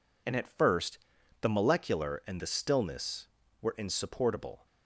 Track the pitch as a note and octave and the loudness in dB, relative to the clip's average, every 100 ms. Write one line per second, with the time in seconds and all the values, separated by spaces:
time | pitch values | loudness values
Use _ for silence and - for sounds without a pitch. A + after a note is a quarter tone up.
0 | _ _ - A#2+ - - D3 F2 - - | _ _ -4 -4 -6 4 4 4 -2 -10
1 | _ _ _ _ A#2 G#2 A2 E3+ - F#2 | _ _ _ _ 2 4 4 2 2 -2
2 | D2 C#2+ - F#2 E2+ - - C#3 F#2 B1 | 0 -4 -6 -6 -4 -4 0 2 0 -4
3 | - - - _ _ _ A2+ - G2+ - | -8 -10 -14 _ _ _ -6 -4 -6 -4
4 | G2 - B2 F2+ B1 - _ _ | -6 0 0 0 -8 -12 _ _